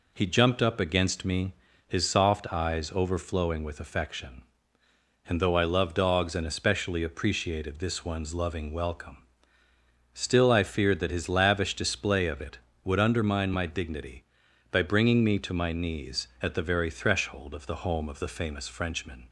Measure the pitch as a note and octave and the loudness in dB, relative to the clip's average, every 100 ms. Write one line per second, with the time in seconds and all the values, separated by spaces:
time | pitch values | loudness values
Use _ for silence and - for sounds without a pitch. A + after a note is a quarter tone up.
0 | _ - G2 A#2+ B2+ B2 A#2 - F2 F#2 | _ -2 2 6 4 4 0 0 0 2
1 | F#2 - F#2+ F#2 F#2+ - _ _ _ F#2 | 2 0 -2 -2 -2 -6 _ _ _ -2
2 | F2+ G2+ G2 G2+ - F2 E2 D#2+ D#2 F#2+ | 2 4 4 4 -2 -2 -2 -2 -2 -2
3 | F#2 F2+ - F#2 E2+ E2 D2+ D2 E2+ F#2 | 0 -2 -2 -2 0 -2 -6 -10 -6 -6
4 | D#2+ - C#2+ C2 - _ _ _ _ _ | -6 -8 -14 -16 -20 _ _ _ _ _
5 | _ _ - E2+ F2+ F2 E2+ F2+ F#2 E2 | _ _ -4 0 4 4 4 2 0 0
6 | F#2 F2+ E2+ E2+ D#2+ - G#2+ G2 - E2+ | 2 2 0 -4 -4 -2 0 0 -2 -4
7 | E2 - G#2 F#2+ F2+ D#2+ D#2 D2+ F2+ - | -4 -2 -2 -2 -4 -6 -8 -8 -8 -6
8 | F2 D#2+ D#2 F2 F2 E2+ D#2 E2 F2 E2+ | -6 -6 -6 -4 -4 -4 -6 -4 -4 -6
9 | - - _ _ _ _ _ _ _ _ | -14 -18 _ _ _ _ _ _ _ _
10 | _ - - B2 B2+ A2+ F#2+ - G2 F2+ | _ -12 2 4 6 4 2 2 2 2
11 | F2 F2 E2 F2+ G2 G2+ F#2+ - G#2 - | 0 -2 0 4 4 4 0 -2 -4 -2
12 | G#2+ G2 E2+ C#2+ C#2+ - _ _ F#2+ F#2 | 0 2 0 -4 -10 -14 _ _ 0 2
13 | A2 A#2 G#2 G2+ F#2+ F#2 F2 F2 E2 D2+ | 4 2 2 0 0 -2 -2 -4 -6 -8
14 | C2+ C2 _ _ _ _ _ - E2 G2+ | -10 -18 _ _ _ _ _ 0 4 4
15 | A#2 A#2+ A2 G2+ - F2+ E2+ E2 F2 D#2+ | 6 6 4 2 0 -2 -2 -2 -2 -4
16 | C2 - - _ F2+ F#2 E2 F2 E2 - | -6 -8 -10 _ -4 -4 -2 0 -2 -2
17 | A2 G#2 - - C#2+ D2 - D#2+ F#2 E2 | 0 0 -2 -8 -12 -12 -8 -6 -2 -2
18 | D#2 C#2+ E2+ - E2 C#2+ - - E2+ D#2+ | -4 -6 -8 -4 -6 -6 -12 -6 -6 -6
19 | - B1 - | -10 -18 -18